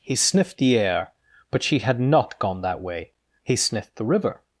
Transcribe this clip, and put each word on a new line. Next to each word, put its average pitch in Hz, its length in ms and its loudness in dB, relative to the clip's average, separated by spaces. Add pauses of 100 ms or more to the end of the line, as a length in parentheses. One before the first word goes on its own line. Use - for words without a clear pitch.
He 135 120 -4
sniffed - 420 0
the 127 220 4
air, 87 320 0 (400)
but 131 100 0
she - 180 0
had 120 200 -2
not 131 400 2
gone 92 220 -4
that 90 200 -4
way. 85 300 -8 (320)
He 131 120 0
sniffed - 420 -4
the 110 80 -4
river. 151 360 -2 (180)